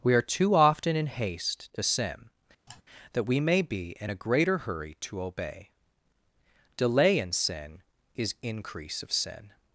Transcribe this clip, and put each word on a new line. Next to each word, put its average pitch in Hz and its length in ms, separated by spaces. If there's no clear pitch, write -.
We 123 120
are 120 60
too 196 340
often 156 400
in 156 120
haste - 640
to 104 100
sin; - 460
that 117 120
we 127 140
may 165 220
be 92 400
in 104 100
a 104 60
greater 156 440
hurry 78 420
to 95 200
obey. 90 500
Delay 139 420
in 92 140
sin 80 500
is 113 280
increase 107 600
of - 100
sin. 90 400